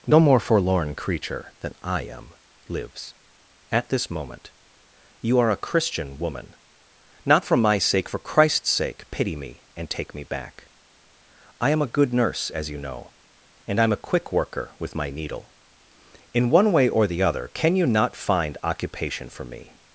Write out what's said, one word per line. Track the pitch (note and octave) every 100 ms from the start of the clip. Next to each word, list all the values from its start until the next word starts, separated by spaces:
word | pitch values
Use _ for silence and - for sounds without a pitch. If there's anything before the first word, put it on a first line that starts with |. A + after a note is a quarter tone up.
| -
No | D3+
more | D#3 B2+
forlorn | - G#2+ F#2 F#2 D2+
creature | D2 - E2 - C2 - _
than | - -
I | F2 F2+
am | C#2 A#1+ A1+ - _ _ -
lives | E2 A#1 - - - _ _ _ _ _
at | A2+ -
this | B2+ -
moment. | E2 C2+ B1 - _ _ _ _ _ _ _
You | A#2 B2
are | A#2
a | G2 -
Christian | E3 - - C#2+ C#2
woman. | E2 C2 - - _ _ _ _ _ _
Not | C3+ D#3
for | - D3
my | A2 G#2
sake | - F#2+ -
for | G2
Christ's | - - D#3 - -
sake | - C#2+ - -
pity | - G#2+
me | D2+ C2 B1 _
and | - E2
take | - D#2
me | D#2
back. | C#2+ C#2 A1+ - - _ _ _ _ _ _ _ - _
"I | B2
am | D3+
a | C#3
good | C#3+ C3+
nurse, | A#2+ G#2+ - -
as | D#2 D2+
you | D2
know, | C#2 B1 - _ _ _ _ _ -
and | G#2
I | A2+
am |
a | -
quick | - F3+ -
worker | F2+ D#2+ - A#1 -
with | E2
my | E2 C#2+
needle. | D2 D#2 A#1 - _ _ _ _ _ _ - _
In | B2 A#2+
one | D#3+ G#3+
way | E3 B2+
or | A2 G2+
the | F2
other | F#2 D2 B1
can | - E3
you | F#3 D#3
not | A2 A#2 -
find | - F#2 D#2 C#2+
occupation | E2 E2 - - D#2 - B1
for | - B1
me? | A#1 - - _